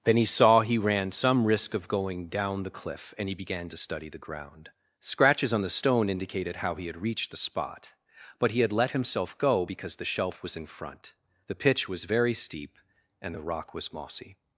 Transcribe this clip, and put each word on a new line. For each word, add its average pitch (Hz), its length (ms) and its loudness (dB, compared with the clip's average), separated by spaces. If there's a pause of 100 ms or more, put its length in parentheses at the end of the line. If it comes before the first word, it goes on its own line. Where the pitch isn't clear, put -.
Then 113 140 6
he 117 80 6
saw 113 360 8
he 113 180 0
ran 101 320 0
some 127 340 2
risk 107 300 2
of 92 120 -4
going 95 400 -2
down 98 360 -4
the 92 80 -6
cliff - 480 -12
and 98 100 -4
he 95 60 -4
began 87 340 -8
to 82 80 -8
study 80 320 -8
the 80 80 -14
ground. 76 540 -12 (280)
Scratches 135 540 4
on 107 80 4
the 92 80 0
stone 120 400 4
indicated 92 480 -4
how 90 180 -2
he 87 120 -8
had 82 140 -8
reached 110 280 -4
the - 80 -6
spot, - 560 -4 (460)
but 113 120 2
he 120 100 2
had 107 120 4
let 120 180 2
himself 120 460 -2
go 113 280 2
because 90 340 -8
the 87 80 -10
shelf - 360 -4
was - 140 -8
in 80 120 -8
front. - 480 -14 (320)
The 95 80 -6
pitch - 340 2
was 90 160 -4
very 120 280 2
steep - 440 -8 (440)
and 85 140 -8
the 78 80 -10
rock 80 320 -6
was - 180 -8
mossy. 82 440 -10 (200)